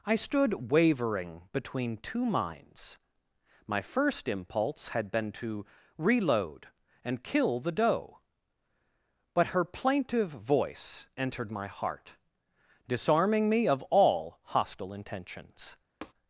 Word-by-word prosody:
I 220 +1 +3
stood 225 - +1
wavering 110 - +2
between 125 -3 -4
two 235 - -4
minds. 235 - -4 0.7
My - - -1
first 275 +1 -1
impulse 105 - -3
had 110 -5 -3
been 110 -2 -1
to 110 -3 -7 0.3
reload, 165 - +2 0.4
and 125 0 -4
kill 270 - +1
the 170 +7 -3
doe; 225 +5 +1 1.1
but 170 -1 +4
her 180 -1 +1
plaintive 240 +1 +1
voice 140 0 -2
entered 125 -4 -4
my 100 -2 -6
heart, - - -7 0.7
disarming 170 - +3
me 225 +1 +4
of 140 -1 +3
all - - +4
hostile 95 - -2
intentions. 100 -2 -11
135 Hz, 110 wpm, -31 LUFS, -, 1.1 s, but